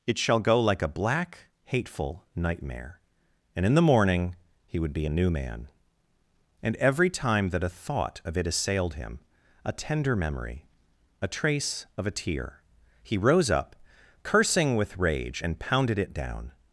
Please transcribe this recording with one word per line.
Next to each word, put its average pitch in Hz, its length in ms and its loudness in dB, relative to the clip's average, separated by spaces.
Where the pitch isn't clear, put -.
It 117 100 0
shall 117 220 2
go 113 200 6
like 107 220 2
a 87 60 0
black, 113 600 -4
hateful 82 580 -6
nightmare, 76 640 -6
and 92 100 0
in 117 100 4
the 170 80 6
morning 95 520 4
he - 140 -6
would 80 140 -2
be 76 120 -2
a 76 60 -2
new 85 200 2
man. 64 400 -6
And 110 140 -2
every 143 340 2
time 104 400 0
that 90 140 0
a 87 40 -2
thought - 560 -6
of 82 120 -4
it 85 100 0
assailed 87 480 -2
him, 58 240 -10
a 107 80 -4
tender 143 420 -2
memory, 69 520 -4
a 98 60 -2
trace - 600 -4
of 101 100 -4
a 98 60 -2
tear, - 500 -6
he 113 140 -2
rose 127 340 4
up, 69 240 0
cursing 165 540 2
with 104 220 -2
rage, 69 440 0
and 82 200 -4
pounded 127 380 0
it 98 140 -2
down. 60 420 -8